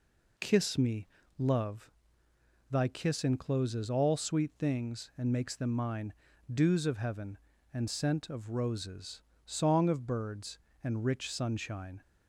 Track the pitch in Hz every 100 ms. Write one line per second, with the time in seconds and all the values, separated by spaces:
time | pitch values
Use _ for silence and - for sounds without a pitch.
0 | _ _ _ _ - 208 - - 123 110
1 | - _ _ - 131 127 107 104 - _
2 | _ _ _ _ _ _ _ 131 127 -
3 | 165 151 139 127 - 135 127 117 107 127
4 | 147 156 - 160 151 _ 151 127 117 117
5 | - - 123 123 120 - 123 120 120 110
6 | 107 - _ _ - 120 160 180 151 113
7 | 117 104 101 98 _ _ _ 127 113 -
8 | 147 156 - 131 107 120 120 113 101 90
9 | 87 - _ _ - - 156 160 170 147
10 | 120 120 107 104 - - _ _ 131 113
11 | 120 131 - - 120 110 - 101 92 95
12 | _ _